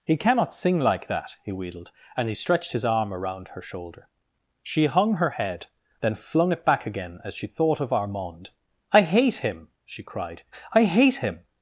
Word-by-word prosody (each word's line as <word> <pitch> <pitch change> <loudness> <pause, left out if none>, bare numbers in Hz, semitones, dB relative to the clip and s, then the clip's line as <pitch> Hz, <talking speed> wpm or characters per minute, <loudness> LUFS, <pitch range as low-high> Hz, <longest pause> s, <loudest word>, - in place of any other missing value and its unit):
He 160 - +2
cannot 235 - +2
sing 180 -1 +2
like 135 - +1
that," - - -5
he - - -8
wheedled, 90 -2 -9 0.3
and 125 -2 0
he 110 - -3
stretched 175 - 0
his 120 0 -2
arm 110 -3 +1
around 95 0 -7
her - - -13
shoulder. 85 -3 -12 0.5
She 155 -1 +1
hung 185 +9 +3
her 170 -3 +1
head, 90 -3 -5 0.3
then 110 -1 0
flung 170 +9 0
it 165 0 -3
back - - +3
again 90 -4 -8
as - - -8
she 105 - -7
thought 155 +5 0
of 140 - -4
Armand." 95 -3 -4 0.4
I 210 - +10
hate 225 +7 +3
him!" - - -5
she - - -11
cried;" - - -9 0.3
I 225 +1 +7
hate 255 +5 +5
him - - -4
125 Hz, 190 wpm, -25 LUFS, -, 0.5 s, I